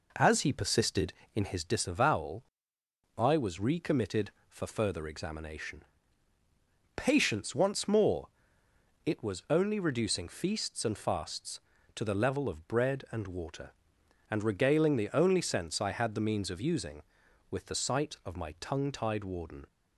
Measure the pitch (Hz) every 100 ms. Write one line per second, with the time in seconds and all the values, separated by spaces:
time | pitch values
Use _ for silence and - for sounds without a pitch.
0 | _ - 156 233 147 - - - - -
1 | 87 - - - 98 90 - 110 - 87
2 | 139 113 73 101 _ _ _ _ _ _
3 | _ - 120 160 107 85 107 170 - 143
4 | 104 110 101 _ _ - 95 - 104 82
5 | 78 76 85 78 78 80 - 73 - _
6 | _ _ _ _ _ _ _ _ _ -
7 | - 285 - 107 - 127 190 202 - 214
8 | 175 80 - _ _ _ _ _ _ _
9 | - - 110 90 - 156 202 214 170 117
10 | 107 - 87 - 180 214 - - 117 104
11 | - 90 80 - - - _ _ _ -
12 | 107 98 123 135 127 78 - 113 131 139
13 | - 113 95 90 80 - - _ _ _
14 | _ _ _ 107 107 95 131 151 156 131
15 | 104 123 180 185 - 107 82 - 101 90
16 | 117 107 107 107 95 87 139 160 87 73
17 | _ _ _ _ _ 92 - 95 - 127
18 | 151 - 98 85 78 - - 139 139 135
19 | 113 107 98 90 80 71 - _ _